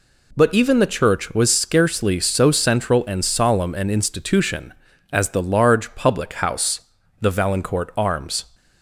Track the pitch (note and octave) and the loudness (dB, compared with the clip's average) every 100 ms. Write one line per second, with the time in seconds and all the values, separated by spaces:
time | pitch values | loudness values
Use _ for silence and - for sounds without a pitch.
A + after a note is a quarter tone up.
0 | _ _ _ - D3+ G#3 B3 B3+ G#3 - | _ _ _ 0 2 4 2 2 2 2
1 | A#2+ F#2+ - A2 A#2+ - - D#3+ E3 - | 2 0 -2 0 2 0 0 2 2 0
2 | G#2+ F2+ - - C3+ D3+ - A#2 - B2 | -2 0 -2 2 2 4 0 -2 2 0
3 | A2 F#2+ - - A#2+ G#2 F2+ F2 G2 G#2+ | 0 -4 -4 0 0 0 -2 -4 -2 -2
4 | - - - G3 - D#2 - - _ _ | -2 -8 0 0 0 -6 -12 -20 _ _
5 | _ G2+ G2 G2 F2+ G2+ A#2+ A#2 - - | _ -4 -2 -2 0 2 4 4 0 -2
6 | C#3 G2+ D#2 - F2 - - - _ _ | 0 0 -8 -4 -4 -2 -6 -6 _ _
7 | _ _ G#2 F#2 G2 F#2+ - F#2 F2 - | _ _ -2 0 -2 -2 -2 -4 -4 -2
8 | G#2 D#2+ C#2 - - _ _ _ | -2 -2 -6 -8 -10 _ _ _